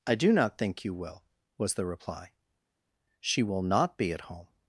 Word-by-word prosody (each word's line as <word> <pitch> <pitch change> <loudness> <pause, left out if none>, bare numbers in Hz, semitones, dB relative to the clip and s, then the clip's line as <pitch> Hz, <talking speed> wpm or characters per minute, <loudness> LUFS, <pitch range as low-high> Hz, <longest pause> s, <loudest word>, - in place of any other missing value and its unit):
"I 120 - +5
do 180 - +6
not 220 - +4
think 100 -5 -3
you 100 - -4
will," 90 0 -10 0.3
was - - 0
the 95 - -2
reply; 90 -1 -9 0.9
"she 125 - +2
will 95 -3 -2
not 170 - +3
be - - 0
at 80 - -8
home." 85 0 -15
95 Hz, 190 wpm, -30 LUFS, 90-115 Hz, 0.9 s, do